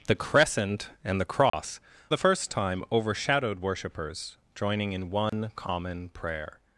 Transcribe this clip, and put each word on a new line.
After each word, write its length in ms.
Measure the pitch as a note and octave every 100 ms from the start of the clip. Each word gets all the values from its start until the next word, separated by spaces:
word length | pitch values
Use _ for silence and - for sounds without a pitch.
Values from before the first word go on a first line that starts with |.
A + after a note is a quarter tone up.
| -
The 80 |
Crescent 720 | G#2+ - C#3+ D#3 - G2 G#2 - -
and 180 | - F#2+
the 40 |
Cross 540 | F#2 - C3 - - - - - -
the 80 |
first 380 | D3+ F#3 F#3 -
time 320 | - G2 F#2 -
overshadowed 720 | A#2 A2 G2+ - C#3+ A#2+ F#2
worshippers 760 | F#2+ F#2+ F2 - D#2 - - - _
joining 380 | - G#2 G#2 G2+
in 180 | F#2 F2+
one 440 | G2+ G#2+ G#2+ A2
common 540 | - - F2+ F2+ F2 F2+
prayer. 500 | - E2 D#2+ D#2 - _